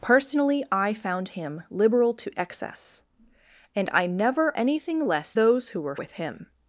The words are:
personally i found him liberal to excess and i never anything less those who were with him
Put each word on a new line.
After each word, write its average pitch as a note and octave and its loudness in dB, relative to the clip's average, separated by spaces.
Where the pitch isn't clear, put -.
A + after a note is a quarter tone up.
personally C#4 2
i G3 0
found F#3 -4
him D#3 -8
liberal A#3 4
to - -8
excess - -8
and F#3+ 0
i F3+ 4
never B3+ 2
anything D4+ -2
less D3+ -2
those A3+ 4
who F3+ -4
were C#3+ -6
with - -10
him - -8